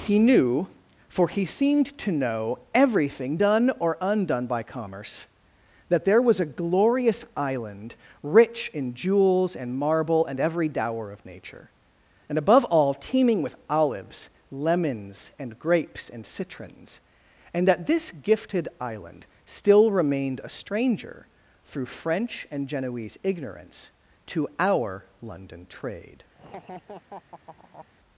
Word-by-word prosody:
He 205 -1 +3
knew, 190 - +5 0.4
for 175 -2 +1
he 200 +2 -2
seemed 280 - +1
to 205 - -2
know 120 -6 -2 0.2
everything 155 - +2
done 215 +7 +4
or 165 -1 0
undone 185 -11 0
by 120 -2 -3
commerce, 105 -4 -11 0.6
that 175 -2 +2
there 215 +5 +5
was 230 -6 +4
a 155 -6 -2
glorious 215 - +2
island 115 -6 -6 0.3
rich 230 +9 +5
in 130 -6 -6
jewels 185 +3 +2
and 125 0 -7
marble 160 +3 +1
and 135 -1 -8
every 165 +1 0
dower 115 -5 -4
of 100 - -18
nature, 95 +1 -17 0.6
and 155 +1 -1
above 225 - +7
all 150 -5 +3
teeming 240 - +2
with - - -7
olives, 150 0 -2 0.2
lemons, 135 - -3
and 120 -5 -11
grapes, 170 0 -1
and 115 -2 -14
citrons; - - -10 0.5
and 175 +2 0
that 180 -2 +3
this 320 - 0
gifted 185 +2 -1
island 115 -4 -10 0.2
still 210 +2 +5
remained 140 -8 0
a - - -11
stranger, 225 +1 -4 0.4
through 130 -3 -8
French 165 - -4
and 140 -1 -5
Genoese 125 -6 -7
ignorance, 180 -8 -7 0.4
to - - -3
our 95 0 0
London 95 -6 -16
trade. - - -13
160 Hz, 125 wpm, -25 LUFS, 125-200 Hz, 0.6 s, above